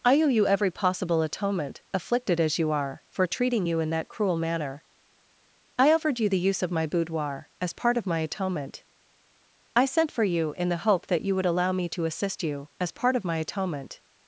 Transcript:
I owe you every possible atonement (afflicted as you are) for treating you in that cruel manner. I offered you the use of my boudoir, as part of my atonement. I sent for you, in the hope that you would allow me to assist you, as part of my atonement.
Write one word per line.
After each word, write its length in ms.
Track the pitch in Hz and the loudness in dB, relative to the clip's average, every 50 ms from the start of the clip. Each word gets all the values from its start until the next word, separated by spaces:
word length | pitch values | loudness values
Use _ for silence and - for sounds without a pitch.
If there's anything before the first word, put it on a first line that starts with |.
| - | 6
I 160 | 240 269 302 320 | 4 4 6 4
owe 60 | 294 | 4
you 180 | 247 220 202 | 4 4 4
every 240 | - 196 190 208 190 | 4 2 2 2 -2
possible 500 | - - - 185 185 - 185 165 170 160 | 0 0 0 0 0 0 0 0 2 2
atonement 640 | 160 156 - - 202 196 202 180 147 139 - - _ _ - | 2 0 -2 -4 -2 -2 -2 -2 -4 -6 -8 -12 _ _ -6
(afflicted 460 | 185 - - 240 247 _ - 175 156 | -6 -2 0 -2 0 _ 0 2 2
as 180 | 160 156 - | 2 0 0
you 140 | - 160 156 | 0 0 0
are) 320 | 151 147 143 139 135 151 _ _ | 0 0 -2 -4 -6 -10 _ _
for 160 | _ - 185 | _ -2 -2
treating 400 | 175 - - 247 254 240 220 180 | -2 0 -2 0 0 2 0 0
you 160 | 170 165 165 | 0 0 0
in 100 | 160 156 | 0 0
that 160 | 160 160 - | -2 -4 -4
cruel 300 | _ - - 208 190 170 | _ -4 -2 0 0 0
manner. 480 | 165 165 165 170 165 151 139 135 143 _ _ _ _ _ _ _ _ _ _ _ _ _ _ _ _ _ _ _ | 0 -2 -2 -2 -2 -4 -6 -8 -12 _ _ _ _ _ _ _ _ _ _ _ _ _ _ _ _ _ _ _
I 140 | - 262 302 | 2 4 4
offered 300 | 320 320 - 311 247 240 | 4 4 2 -2 0 2
you 80 | 220 196 | 0 2
the 100 | 190 180 | 2 2
use 240 | 175 190 190 - | 2 0 0 0
of 80 | 190 165 | -2 -2
my 160 | 175 165 160 | 0 -2 0
boudoir, 640 | 156 170 170 170 165 160 160 151 143 139 135 - _ _ _ | 0 0 -2 -2 0 -2 -4 -4 -4 -6 -8 -10 _ _ _
as 120 | 185 170 | -6 -6
part 240 | - - - 233 240 | -6 0 0 0 0
of 100 | 240 - | 0 -2
my 140 | 190 165 160 | -2 -2 -2
atonement. 640 | 160 156 - - 196 190 185 156 139 135 - - _ _ _ _ _ _ _ _ _ _ _ _ _ _ _ _ _ _ _ | -2 -4 -4 -4 -4 -4 -2 -4 -6 -8 -12 -16 _ _ _ _ _ _ _ _ _ _ _ _ _ _ _ _ _ _ _
I 100 | 240 269 | 2 2
sent 260 | 262 - 320 330 294 | 2 2 0 0 0
for 100 | - - | 0 0
you, 320 | 220 190 175 165 160 156 - | 0 2 2 0 0 -2 -2
in 140 | - 175 180 | -2 -2 0
the 160 | 175 165 175 | -2 0 2
hope 220 | 220 196 170 - | 2 2 2 2
that 160 | - 185 160 | 0 -2 0
you 120 | - 196 190 | 2 0 0
would 100 | 185 180 | 2 2
allow 280 | 180 170 180 180 185 | 2 2 2 0 0
me 160 | 185 185 180 170 | 0 0 -2 -2
to 160 | - 175 165 | -2 -2 -4
assist 400 | 160 - - 196 196 - - - | -4 -2 -4 -4 -4 -4 -4 -4
you, 240 | 151 143 143 139 - _ _ | -4 -4 -4 -8 -14 _ _
as 140 | 180 170 | -6 -6
part 240 | _ - - 247 262 | _ 0 0 0 0
of 80 | 240 185 | 2 -2
my 140 | 175 165 160 | -2 -2 -2
atonement. 600 | 160 - - 202 190 185 156 143 135 - - - _ _ _ _ _ | -4 -4 -4 -4 -4 -2 -4 -6 -8 -12 -16 -20 _ _ _ _ _